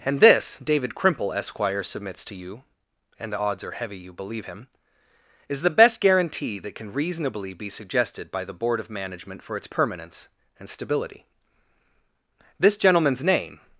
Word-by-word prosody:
And 140 +1 -1
this, 225 - +8
David 150 -5 0
Crimple, 170 - +1
Esquire, 100 -1 -2
submits 95 0 -6
to 100 - -9
you 95 +7 -12 0.6
(and 110 - -8
the 105 - -4
odds 105 0 -3
are - - -8
heavy 110 -5 -7
you 90 0 -15
believe 100 +3 -8
him), - - -13 0.8
is 140 +1 -4
the 180 - +4
best 230 +1 +7
guarantee 180 - +2
that 105 - -11
can 105 -3 -11
reasonably 140 - -4
be 105 +4 -9
suggested 100 -1 -2
by 95 0 -4
the 100 - -10
Board 115 +5 -1
of 110 0 -9
Management 95 -4 -9
for - - -7
its - - -7
permanence - - -3 0.3
and - - -15
stability. - - -5 1.3
This 200 +3 +6
gentleman's 165 -9 +4
name 190 +1 +1
110 Hz, 165 wpm, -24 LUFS, 100-155 Hz, 1.3 s, this